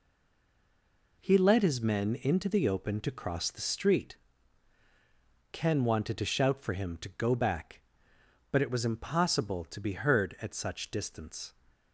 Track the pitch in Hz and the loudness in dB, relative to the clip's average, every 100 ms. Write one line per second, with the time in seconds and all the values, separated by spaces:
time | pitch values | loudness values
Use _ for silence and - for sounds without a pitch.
0 | _ _ _ _ _ _ _ _ _ _ | _ _ _ _ _ _ _ _ _ _
1 | _ _ - 190 185 226 190 123 113 104 | _ _ 4 6 6 6 4 2 0 2
2 | 101 120 131 180 185 208 123 95 - 104 | 0 0 2 2 2 2 2 0 -2 -2
3 | 139 - - 85 - - - - 196 160 | -4 -6 -6 -4 -6 -6 -8 0 2 2
4 | - - _ _ _ _ _ _ _ _ | 0 -20 _ _ _ _ _ _ _ _
5 | _ _ _ _ _ - 165 151 120 110 | _ _ _ _ _ -2 2 4 4 2
6 | 104 110 101 - 135 135 - 92 95 85 | 0 -4 -2 2 0 0 -4 -4 -4 -6
7 | 98 - 117 127 117 82 - - _ _ | -10 -4 -2 2 0 -2 -8 -20 _ _
8 | _ _ _ _ _ 139 127 123 117 113 | _ _ _ _ _ 0 0 0 -2 -4
9 | - 165 175 - 101 90 82 - 104 92 | -4 0 0 0 -2 -6 -6 -6 -6 -2
10 | 143 123 95 - 110 - 98 - - 107 | 2 2 2 -4 -10 -8 -8 -8 -6 -6
11 | - - 80 - - _ _ _ _ | -6 -12 -14 -14 -16 _ _ _ _